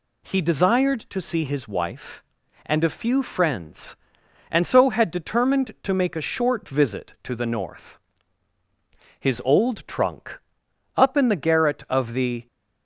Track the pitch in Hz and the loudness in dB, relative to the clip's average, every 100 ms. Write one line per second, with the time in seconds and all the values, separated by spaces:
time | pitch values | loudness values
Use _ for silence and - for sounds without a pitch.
0 | _ _ - 190 160 143 185 240 269 254 | _ _ -4 -2 0 2 4 4 2 -2
1 | - 196 - 165 135 139 110 95 87 127 | -6 -8 -4 -4 -2 -4 -4 -4 -2 -6
2 | - - _ _ _ _ - 156 156 - | -16 -20 _ _ _ _ -2 0 0 -2
3 | 226 269 - - 165 110 78 - - - | -2 -2 -2 0 0 0 -8 -14 -14 -16
4 | _ _ _ _ _ 170 175 254 262 202 | _ _ _ _ _ -2 4 4 4 2
5 | 208 175 - 233 254 269 262 - - 190 | 0 -2 -2 0 2 0 -2 -6 -2 0
6 | 180 165 - - 240 247 - 139 135 95 | 0 -4 -6 -2 -2 -2 -4 0 0 0
7 | - - - 117 117 117 87 - - - | -12 -18 -8 -4 -2 -2 -6 -12 -20 -20
8 | _ _ _ _ _ _ _ _ _ _ | _ _ _ _ _ _ _ _ _ _
9 | _ _ 139 120 - 156 240 226 - - | _ _ -2 0 2 4 4 -4 -8 -2
10 | 95 76 - - _ _ _ _ _ - | -2 -2 -16 -18 _ _ _ _ _ 2
11 | 269 285 254 180 160 160 156 143 - 135 | 2 4 2 2 2 4 2 -2 -2 -2
12 | 117 120 127 120 - _ _ _ | 0 -2 -2 -4 -10 _ _ _